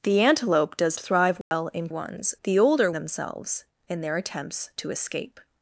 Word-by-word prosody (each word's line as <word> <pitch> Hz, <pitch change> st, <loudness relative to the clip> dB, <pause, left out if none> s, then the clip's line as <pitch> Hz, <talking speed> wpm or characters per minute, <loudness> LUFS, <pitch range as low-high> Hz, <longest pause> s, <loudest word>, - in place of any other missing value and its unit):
The 200 Hz, -1 st, +4 dB
antelope 215 Hz, -, +4 dB
does 165 Hz, -1 st, +2 dB
thrive 180 Hz, -1 st, +3 dB
well 160 Hz, 0 st, -3 dB
in 170 Hz, -1 st, -6 dB
ones, 185 Hz, +6 st, -3 dB
the 195 Hz, -2 st, +1 dB
older 270 Hz, -1 st, +6 dB
themselves 155 Hz, 0 st, -5 dB, 0.2 s
in 175 Hz, -2 st, -5 dB
their 155 Hz, 0 st, -2 dB
attempts 190 Hz, +4 st, -6 dB
to -, -, -6 dB
escape. -, -, -5 dB
180 Hz, 160 wpm, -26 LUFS, 160-200 Hz, 0.2 s, older